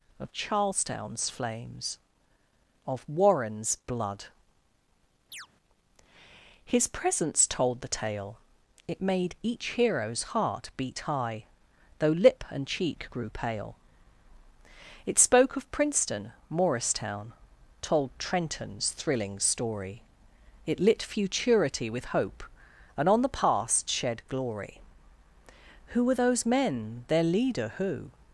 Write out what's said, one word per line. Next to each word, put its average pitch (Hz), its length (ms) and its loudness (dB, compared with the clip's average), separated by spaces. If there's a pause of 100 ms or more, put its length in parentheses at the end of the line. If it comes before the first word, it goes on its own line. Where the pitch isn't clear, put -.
(180)
Of - 140 -12
Charlestown's 127 960 -2
flames, 120 680 -8 (880)
of 131 200 -6
Warren's 143 720 2 (100)
blood, 107 380 -4 (2500)
His - 240 2
presence - 600 0
told 127 340 2
the 131 60 -12
tale, 104 520 -4 (480)
It - 140 -6
made 185 400 0
each 233 280 -4
hero's 127 540 0
heart 147 540 -2
beat 131 220 -6
high 120 460 -4 (520)
Though 156 140 4
lip 180 400 6
and 139 160 -4
cheek - 420 -4
grew 113 220 -6
pale; 110 440 -6 (1300)
It - 100 0
spoke - 380 6
of - 160 -8
Princeton, 117 600 -2 (140)
Morristown, 117 840 -2 (480)
Told 143 380 0
Trenton's 123 720 -4
thrilling 101 480 -2
story 107 640 -2 (640)
It 156 120 0
lit 220 220 6
futurity 190 880 2
with 117 160 -4
hope, - 380 -2 (520)
And 151 140 2
on 226 140 6
the 277 100 0
past 117 560 2
shed 117 400 -2
glory. 120 540 -6 (1120)
Who 240 120 4
were 254 100 4
those 247 300 2
men 127 640 0
their 160 160 4
leader 175 540 2
who? 135 340 -4 (220)